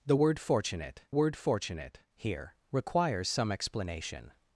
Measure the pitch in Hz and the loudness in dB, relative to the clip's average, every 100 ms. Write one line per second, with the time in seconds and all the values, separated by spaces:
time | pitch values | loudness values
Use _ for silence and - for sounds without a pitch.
0 | 143 139 156 156 - 123 - 87 71 - | 4 6 6 4 2 0 2 -6 -8 -12
1 | _ 143 156 - - 107 - 82 73 - | _ 2 2 0 -2 0 -2 -8 -10 -14
2 | _ _ 110 76 67 _ _ 135 - 175 | _ _ -4 -4 -8 _ _ -4 0 2
3 | 170 98 92 - 110 98 - 113 90 80 | 2 0 0 0 0 0 -4 -4 -4 -4
4 | - 69 58 _ _ | -8 -10 -14 _ _